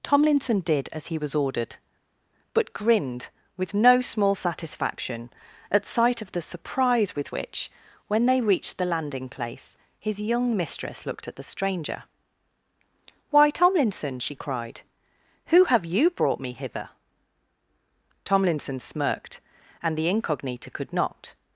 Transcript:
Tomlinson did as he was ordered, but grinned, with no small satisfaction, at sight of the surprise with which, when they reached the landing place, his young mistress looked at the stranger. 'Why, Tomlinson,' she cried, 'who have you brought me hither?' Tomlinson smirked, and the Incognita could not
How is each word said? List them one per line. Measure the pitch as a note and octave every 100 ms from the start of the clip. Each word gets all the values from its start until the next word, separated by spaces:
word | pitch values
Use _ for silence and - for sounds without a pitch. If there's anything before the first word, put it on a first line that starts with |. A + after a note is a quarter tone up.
Tomlinson | - C#4+ D4+ D4 - G3+
did | E3+ D3 C3
as | D3+ -
he | D#3+
was | D3
ordered, | D3+ C#3 B2 A#2 - _ _ _ _ _ _ _
but | - -
grinned, | - G#3 A3 C3+ B2 - _ _ -
with | F#3
no | G3+ A#3+ B3+
small | B3 - G3+
satisfaction, | G3+ F#3 D#3+ E3 - C3+ - - A#2 A#2+ - - - -
at | G#3 -
sight | - A#3+ A#3+
of | -
the | F3
surprise | - - - - B3+ A#3+ G3 -
with | C#3+
which, | - - - - _ - - _
when | G#3+ A#3+
they | C4
reached | A3 F3+ - -
the | F3+
landing | E3+ D3+ C3+ B2+
place, | - A#2+ A#2+ - - _ _
his | G#3+ G3
young | G#3 A#3+ B3 G#3+
mistress | E3 - - B2 C#3+
looked | - -
at | -
the | -
stranger. | - G3 F#3 D#3 - - _ _ _ _ _ _ _ _ _ - _ _
'Why, | D4 D4
Tomlinson,' | - F4+ F#4+ A#3 - C#3+ B2+
she | - C#3
cried, | - B2+ A#2 - _ _ _ _ _ _ -
'who | F4 F#4
have | A#3+
you | E3 F3+ E4
brought | - D3 -
me | C3
hither?' | A#2+ C3 A2 - _ _ _ _ _ _ _ _ _ _ _ _ _
Tomlinson | - G3 F#3 D#3 - C3
smirked, | - D3+ C#3 - - - _ _ - -
and | E3 D#3
the | E3
Incognita | G#3+ - D3 C3+ B2 -
could | - C#3
not | F3+ D3+ - - - _